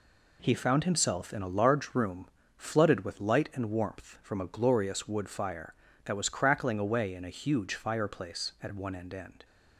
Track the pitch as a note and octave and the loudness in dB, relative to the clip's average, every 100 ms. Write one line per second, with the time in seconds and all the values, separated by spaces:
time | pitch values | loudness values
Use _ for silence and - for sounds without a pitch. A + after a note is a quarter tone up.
0 | _ _ _ _ C3 A#2 B2+ C3+ F3+ E3+ | _ _ _ _ 0 2 2 2 2 2
1 | - F2+ - A2+ F#2 F#2+ B2 D3 - B2+ | 2 0 -6 -8 -4 4 4 4 0 -2
2 | G#2 F2+ F#2 _ _ _ - D3+ E3 G#2+ | -2 -4 -14 _ _ _ 0 6 6 6
3 | G2+ - G2+ B2+ D#3 C3 A2 A2 G#2 - | 2 -4 2 2 2 -4 -2 0 -2 -4
4 | - - - G#2 F2+ - A#2+ A#2+ G2 F#2 | -18 -20 -8 -6 -6 0 2 4 0 -4
5 | - G#2 F#2+ - G2 E2+ - - - _ | -4 -4 -4 -4 -4 -4 -12 -18 -20 _
6 | - G2+ - - C#3 D3 C3+ G#2+ G#2 A#2 | -6 -2 -2 2 4 4 2 0 0 0
7 | G2+ F2+ F2 - C#3 C#3+ F#2 - A2 A2+ | 0 -4 -10 -6 -2 -2 -2 -6 -2 -2
8 | G#2 - F2 - - _ G#2 G2+ G2 F#2 | -2 -6 -10 -8 -8 _ -10 -6 -6 -8
9 | F2+ F#2+ F#2+ - - _ _ | -10 -10 -12 -18 -20 _ _